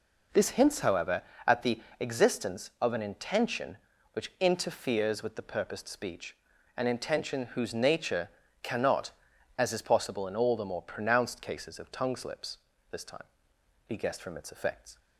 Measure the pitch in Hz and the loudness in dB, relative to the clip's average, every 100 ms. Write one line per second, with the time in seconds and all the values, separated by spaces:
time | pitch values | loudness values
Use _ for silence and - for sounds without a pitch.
0 | _ _ _ 196 202 - 294 - 120 95 | _ _ _ 4 4 6 6 6 4 4
1 | 85 90 - - - 120 123 110 - - | 2 -2 -4 -2 4 4 4 -2 -6 -6
2 | 123 117 220 - 101 92 - _ 123 117 | -6 4 4 4 -6 -6 -12 _ 0 0
3 | 104 98 - 202 233 - - 113 _ _ | -4 -8 -2 0 2 -2 -8 -12 _ _
4 | _ - - _ 185 180 - - - 110 | _ -8 -8 _ 2 2 -2 -6 0 2
5 | 107 104 107 - - 110 95 98 - - | 2 -2 -6 -10 -6 -6 -4 -8 -12 -10
6 | 101 85 - - _ _ _ - 123 120 | -10 -8 -14 -16 _ _ _ -4 -2 -2
7 | - 156 165 139 123 - 113 113 131 160 | -2 -2 -2 -6 -4 -4 -4 2 2 2
8 | - 90 87 _ _ _ - 123 135 92 | 0 -4 -4 _ _ _ -6 0 2 2
9 | - _ _ _ _ - 123 110 - 113 | -2 _ _ _ _ -2 -2 -2 4 2
10 | - 104 95 104 123 110 98 90 - - | 4 -6 -4 0 2 2 -2 -6 -8 -4
11 | 107 123 117 - - 78 - - 85 - | 4 4 2 -6 -8 -8 -10 -14 -14 -4
12 | 131 127 82 - - - _ _ _ 87 | -4 -4 -8 -10 -12 -14 _ _ _ -12
13 | - - - _ _ _ _ _ - 104 | -12 -16 -18 _ _ _ _ _ -10 -4
14 | 101 - 95 78 - - - - - - | -4 -4 -10 -10 -12 -4 -4 -4 -20 -20
15 | _ | _